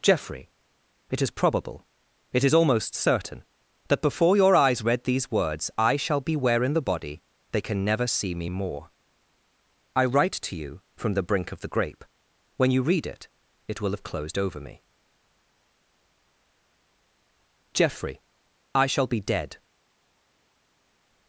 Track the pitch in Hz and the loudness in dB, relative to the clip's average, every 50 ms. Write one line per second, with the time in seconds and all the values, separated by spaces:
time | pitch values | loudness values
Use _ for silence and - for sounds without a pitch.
0 | - 196 185 147 - - 73 65 - _ _ _ _ _ _ _ _ _ _ _ | 4 4 2 2 0 -10 -10 -10 -12 _ _ _ _ _ _ _ _ _ _ _
1 | _ _ 131 123 139 120 _ - - 165 117 98 - - - - _ _ _ _ | _ _ -2 -2 -2 -2 _ 2 2 2 2 0 -4 -4 -14 -14 _ _ _ _
2 | _ _ _ _ _ _ - 123 120 135 147 165 170 151 123 110 - - - - | _ _ _ _ _ _ 0 2 4 6 6 6 6 6 4 2 0 -4 -8 -2
3 | - 170 131 101 - - - 60 - _ _ _ _ _ _ _ _ _ 143 - | 0 2 2 0 -2 -8 -14 -14 -18 _ _ _ _ _ _ _ _ _ -2 0
4 | - 147 - - 170 170 196 202 190 190 190 160 139 135 127 107 107 117 120 120 | 0 -2 2 2 4 4 6 6 6 6 6 6 4 4 2 2 0 0 0 0
5 | _ - 127 131 - - 117 104 90 78 78 78 - - _ - 110 117 135 143 | _ -2 -2 -2 -2 0 0 0 0 0 -2 -4 -8 -6 _ 0 2 2 2 0
6 | - - 156 143 131 - 160 147 127 123 117 117 123 131 151 160 131 104 90 82 | -2 -2 -2 -2 0 -2 -2 0 2 2 2 2 2 2 0 0 0 0 -2 -2
7 | - 73 76 - _ _ _ _ _ _ - 107 - - 107 98 98 104 107 110 | -4 -8 -10 -12 _ _ _ _ _ _ -4 -4 -2 -2 -2 0 0 0 0 0
8 | 123 120 - - - 92 87 85 85 87 90 95 98 90 73 73 - - _ _ | 0 -2 -2 -2 -2 -4 -4 -4 -4 -4 -4 -4 -4 -4 -6 -8 -10 -16 _ _
9 | _ _ _ _ _ _ _ _ _ _ _ _ _ _ _ _ _ _ _ 131 | _ _ _ _ _ _ _ _ _ _ _ _ _ _ _ _ _ _ _ 0
10 | 131 127 123 139 160 190 - - - - 101 82 76 69 71 90 _ _ _ - | 0 2 2 2 2 2 -2 -8 -8 -8 -8 -8 -8 -8 -10 -14 _ _ _ -4
11 | - 110 98 95 90 - 104 95 90 - 92 - - 82 - 113 95 76 - _ | -2 0 0 0 0 0 0 0 0 -4 -8 -10 -10 -4 -2 -2 -2 -2 -6 _
12 | - _ _ _ _ _ _ _ _ _ _ - 131 131 127 131 127 143 196 170 | -20 _ _ _ _ _ _ _ _ _ _ 0 2 2 4 2 2 2 0 0
13 | - 71 - _ - _ _ _ _ _ _ _ _ - 104 - 104 98 98 - | -2 -6 -10 _ -18 _ _ _ _ _ _ _ _ -10 -6 -4 -2 -2 -2 -4
14 | - - - 80 76 78 - 98 98 95 - 76 71 62 52 - _ _ _ _ | -6 -8 -6 -6 -6 -4 -2 -2 -2 -2 -4 -8 -12 -12 -16 -18 _ _ _ _
15 | _ _ _ _ _ _ _ _ _ _ _ _ _ _ _ _ _ _ _ _ | _ _ _ _ _ _ _ _ _ _ _ _ _ _ _ _ _ _ _ _
16 | _ _ _ _ _ _ _ _ _ _ _ _ _ _ _ _ _ _ _ _ | _ _ _ _ _ _ _ _ _ _ _ _ _ _ _ _ _ _ _ _
17 | _ _ _ _ _ _ _ _ _ _ _ _ _ _ _ - 170 143 - - | _ _ _ _ _ _ _ _ _ _ _ _ _ _ _ 0 0 0 0 -6
18 | - 73 64 - _ _ _ _ _ _ _ _ _ _ _ 135 135 135 - - | -8 -8 -8 -12 _ _ _ _ _ _ _ _ _ _ _ 0 0 2 2 -2
19 | 131 123 123 110 95 - 110 90 76 69 - - _ _ _ _ _ _ _ _ | 0 0 0 -4 -2 -2 -2 -2 -2 -6 -12 -20 _ _ _ _ _ _ _ _
20 | _ _ _ _ _ _ _ _ _ _ _ _ _ _ _ _ _ _ _ _ | _ _ _ _ _ _ _ _ _ _ _ _ _ _ _ _ _ _ _ _
21 | _ _ _ _ _ | _ _ _ _ _